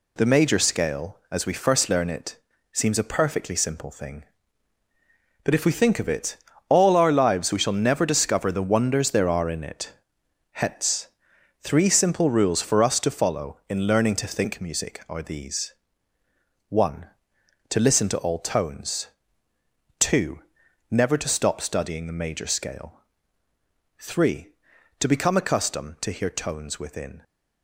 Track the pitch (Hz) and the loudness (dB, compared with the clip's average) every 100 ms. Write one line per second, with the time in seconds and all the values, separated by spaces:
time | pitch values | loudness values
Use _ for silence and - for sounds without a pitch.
0 | _ - 113 139 151 95 - - 82 69 | _ -2 4 4 4 2 0 0 -2 -4
1 | 85 - _ 92 - 87 - 131 - 90 | -10 -14 _ -6 -4 -2 0 0 2 0
2 | 87 82 - - _ _ _ - 110 107 | 0 -6 -10 -16 _ _ _ -2 0 0
3 | 107 - 151 - - - - 78 71 - | -2 0 0 -2 -6 -4 -4 -6 -14 -14
4 | 71 71 - _ _ _ _ _ _ _ | -14 -14 -20 _ _ _ _ _ _ _
5 | _ _ _ _ - 151 175 - 240 - | _ _ _ _ 0 2 2 2 2 2
6 | 82 73 - - _ - _ 160 196 180 | -2 -4 -4 -12 _ -20 _ 6 6 6
7 | 165 143 127 95 85 101 - 101 113 143 | 4 4 4 2 0 0 0 2 2 2
8 | 160 151 - 98 98 92 95 107 127 135 | 2 0 2 0 0 -2 2 2 2 0
9 | 135 110 90 85 82 82 76 - - _ | 0 2 2 2 0 -4 -8 -10 -14 _
10 | _ _ _ _ _ - 117 - - - | _ _ _ _ _ -6 -6 -2 -4 -4
11 | - _ _ _ _ _ - 143 196 - | -8 _ _ _ _ _ 0 2 4 4
12 | 185 165 160 113 95 85 - 107 117 - | 2 2 2 4 4 2 2 4 4 2
13 | 139 - 98 76 71 - _ 98 101 110 | -2 0 -2 -2 -10 -12 _ -2 2 4
14 | 113 101 101 - - - 90 78 - - | 4 0 -4 -2 -4 -4 -8 -8 -8 -12
15 | - 82 80 76 69 - - _ _ _ | -12 -10 -8 -10 -8 -8 -8 _ _ _
16 | _ _ _ _ _ _ _ 104 92 71 | _ _ _ _ _ _ _ 0 0 -2
17 | 82 _ _ _ _ _ _ 110 123 - | -18 _ _ _ _ _ _ 2 2 2
18 | 98 - 87 85 - 113 82 71 76 - | 0 -2 -4 -4 -2 -2 -2 -8 -10 -10
19 | - _ _ _ _ _ _ _ _ _ | -10 _ _ _ _ _ _ _ _ _
20 | - 147 78 76 _ _ _ _ _ 113 | 2 2 0 -8 _ _ _ _ _ 0
21 | 123 147 - - 107 - - 95 87 80 | 2 0 0 0 0 0 -4 -4 -2 -6
22 | 82 85 82 78 - - - 67 - _ | -6 -6 -6 -6 -6 -6 -6 -12 -16 _
23 | _ _ _ _ _ _ _ _ _ _ | _ _ _ _ _ _ _ _ _ _
24 | - - 147 71 - _ _ _ _ _ | -6 2 2 0 -12 _ _ _ _ _
25 | 127 139 175 190 - 117 - 71 73 82 | 0 2 2 0 0 0 0 -6 -10 -8
26 | - 95 92 - 92 78 76 - - - | -8 -4 -4 -4 -6 -8 -10 -10 -10 -10
27 | 69 78 _ _ _ _ | -12 -16 _ _ _ _